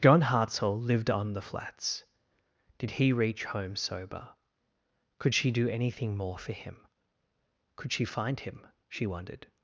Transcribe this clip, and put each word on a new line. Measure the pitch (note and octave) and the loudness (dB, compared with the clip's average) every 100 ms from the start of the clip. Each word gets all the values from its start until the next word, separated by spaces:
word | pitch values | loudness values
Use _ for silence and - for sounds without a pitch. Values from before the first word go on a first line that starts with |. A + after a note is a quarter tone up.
John | C3+ E3 | 10 8
Hartzell | C3 B2 A2 - G#2 G2+ | 6 2 0 0 0 0
lived | A#2+ A#2+ A2+ | 2 2 2
on | G#2 G#2 | 0 0
the | G2 | -4
Flats. | - - - - - - - _ _ _ _ _ _ _ | -6 -10 -10 -8 -6 -6 -12 _ _ _ _ _ _ _
Did | A#2 | -6
he | - C3+ | 2 2
reach | A#2+ A2+ A2 | 4 2 0
home | - G#2+ F#2+ | -6 -4 -4
sober? | G2+ - F#2 F#2 F2+ - - _ _ _ _ _ _ _ _ | -6 -6 -6 -8 -10 -12 -20 _ _ _ _ _ _ _ _
Could | C#3+ | 0
she | - C3 | 2 2
do | A#2 A#2 | 2 0
anything | A2+ B2 - A2+ G2+ | 0 -2 -2 -4 -2
more | F#2+ F2+ | -4 -6
for | - | -10
him? | - - - _ _ _ _ _ _ _ _ _ - | -10 -12 -16 _ _ _ _ _ _ _ _ _ -12
Could | B2+ | -6
she | - A#2 | -2 -2
find | - A2 C3+ | -2 -4 -4
him, | - - - _ _ | -8 -14 -20 _ _
she | - G#2+ | -4 -4
wondered? | F2 F#2 - - _ | -4 -10 -14 -18 _